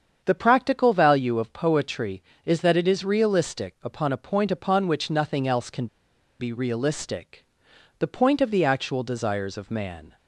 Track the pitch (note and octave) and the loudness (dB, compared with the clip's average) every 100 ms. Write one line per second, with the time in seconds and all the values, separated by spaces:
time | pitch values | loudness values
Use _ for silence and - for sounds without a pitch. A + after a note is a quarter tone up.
0 | _ _ - F#3 A3+ B3+ - C4 B3 F#3 | _ _ -2 2 4 4 2 2 2 6
1 | D3+ C#3+ B2 A#2 A2 - E3 D#3 C#3 - | 6 6 2 -2 -4 -2 0 0 0 -6
2 | G#2+ F#2+ _ _ - E3 - E3+ F3 F#3+ | -6 -8 _ _ -2 0 2 2 2 0
3 | F#3+ G#3+ G#3+ F#3+ D3+ - F#2+ _ A#2+ - | 0 0 2 2 -2 -6 -10 _ -14 -4
4 | D3 C3 - G3+ G#3 F#3 - F#3+ F#3+ D3+ | -2 -2 -2 -2 0 -2 0 0 2 -2
5 | - D3+ D3+ D3 C3 B2 - - A#2 _ | 0 -2 0 -2 0 0 -2 -8 -8 _
6 | _ _ _ _ B2 A2+ B2+ A#2 C#3 D3+ | _ _ _ _ -8 -4 -4 -2 -2 -4
7 | - F#2+ - - _ _ _ - _ _ | -8 -10 -10 -20 _ _ _ -20 _ _
8 | E3 - B3+ C#4+ C4 G#3 D3 C3+ - C3 | -8 0 2 2 0 2 2 0 -2 -6
9 | B2 A#2+ A2+ G2+ G2 G2+ G2+ A2+ G2 E2+ | -4 -4 -2 -4 -6 -10 -8 -8 -8 -12
10 | D2+ _ | -18 _